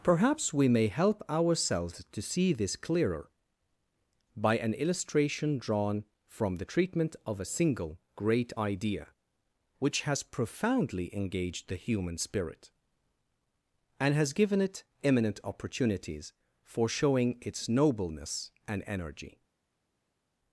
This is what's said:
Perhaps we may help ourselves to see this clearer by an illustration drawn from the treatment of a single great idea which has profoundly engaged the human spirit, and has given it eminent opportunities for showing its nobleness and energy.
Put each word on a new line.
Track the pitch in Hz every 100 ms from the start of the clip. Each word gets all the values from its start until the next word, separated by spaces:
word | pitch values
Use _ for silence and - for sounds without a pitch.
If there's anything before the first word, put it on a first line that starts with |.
Perhaps | - 170 240 302 -
we | 143 135
may | 117 110
help | 131 196 208 -
ourselves | 156 170 165 - 92 87 - -
to | -
see | - - 185
this | 123 98
clearer | - - 170 123 80 - _ _ _ _ _ _ _ _ _ _
by | 110 107 113
an | 117
illustration | 110 156 180 - 151 147 - 151 139
drawn | 117 107 104 104 - _ _
from | - 104
the | 90
treatment | 92 - 185 165 160 - -
of | 101
a | 110
single | - 170 104 82 80 _ -
great | 104 117 120
idea | - 104 98 107 92 - _ _ _ _ _ _ _
which | 139 -
has | 151 139
profoundly | - - 113 - 220 262 175 90 90
engaged | 104 95 92 90 85 -
the | 92
human | - 107 87 85
spirit, | - 107 82 - - _ _ _ _ _ _ _ _ _ _ _ _ _
and | 135
has | 147 143
given | - 208 196
it | 190 - _ _
eminent | 143 127 110 101
opportunities | - - 98 - 120 95 - 76 - _ _ _
for | _ - 117
showing | - 147 131 123 120
its | 110 - -
nobleness | 120 151 107 87 76 71 - - _ -
and | 101 107
energy. | 98 80 71 - - _ _ _ _ _ _ _ _ _ _ _